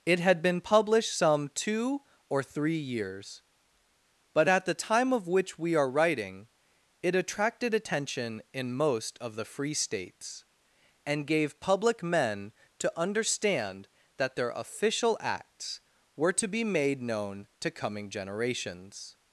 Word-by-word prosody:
It 175 +2 +5
had 180 -1 +5
been 180 0 +2
published 220 +2 +4
some 150 -4 +3
two 230 - -1 0.3
or 140 0 +1
three 155 +4 -2
years; 105 -8 -7 0.9
but 155 +2 +5
at 185 0 +6
the 175 - 0
time 230 +9 +3
of 240 -9 +1
which 190 -1 +1
we 165 0 0
are 140 -4 +4
writing, 115 - +1 0.6
it 180 +1 +2
attracted 225 +5 0
attention 135 - -3
in 125 -2 -5
most 130 -6 0
of 120 -3 -9
the 110 - -5
free 140 +7 -6
States, 90 -10 -4 0.6
and 145 0 -2
gave 150 -1 +1
public 215 +5 +2
men 110 - 0 0.3
to - - 0
understand 175 - 0 0.3
that 130 -1 -2
their 120 - 0
official 215 - 0
acts - - -6 0.3
were - - +2
to 225 - +2
be 225 +3 -1
made 140 - +1
known 105 -4 -5
to 170 - -1
coming 105 -10 -7
generations. 100 -2 -6
155 Hz, 140 wpm, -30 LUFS, 120-190 Hz, 0.9 s, at